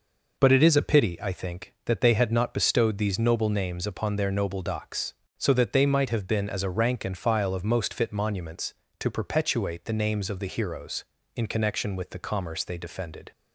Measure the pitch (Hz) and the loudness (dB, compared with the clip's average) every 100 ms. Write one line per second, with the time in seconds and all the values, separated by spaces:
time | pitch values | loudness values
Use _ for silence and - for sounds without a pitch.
0 | _ _ _ _ 135 131 165 147 - 151 | _ _ _ _ 6 8 6 4 4 4
1 | 107 87 107 90 90 87 - _ - 113 | 4 -2 -6 -4 -6 -8 -12 _ -2 2
2 | 120 107 117 117 123 - - - 113 101 | 4 4 2 2 0 0 0 2 2 2
3 | 104 104 117 117 107 104 92 87 98 - | -2 2 2 2 2 0 -2 -4 -6 -4
4 | 107 101 98 98 101 95 92 80 - - | -2 0 0 0 0 -2 -4 -6 -8 -10
5 | - _ _ _ - 127 120 135 143 139 | -10 _ _ _ 2 2 4 2 2 2
6 | 139 110 95 107 101 95 95 92 117 123 | 0 -2 0 -2 0 -4 -2 0 0 0
7 | 95 90 120 110 98 92 98 117 - - | -4 -2 0 2 0 0 0 0 0 -2
8 | 117 101 107 98 82 82 - _ _ _ | -2 0 -2 -2 -6 -8 -10 _ _ _
9 | 117 - 101 160 - 120 92 85 - 110 | -4 -2 -2 0 0 -2 -2 -4 -4 0
10 | 110 107 95 95 98 - 98 76 76 - | 0 0 -2 -4 -4 -2 -4 -4 -8 -10
11 | - _ _ - 113 117 107 - 107 92 | -12 _ _ -6 -2 0 0 0 -4 -4
12 | 90 90 - 104 87 80 - 87 85 - | -4 -8 -4 -4 -4 -6 -6 -6 -6 -8
13 | 85 80 80 _ _ | -8 -10 -16 _ _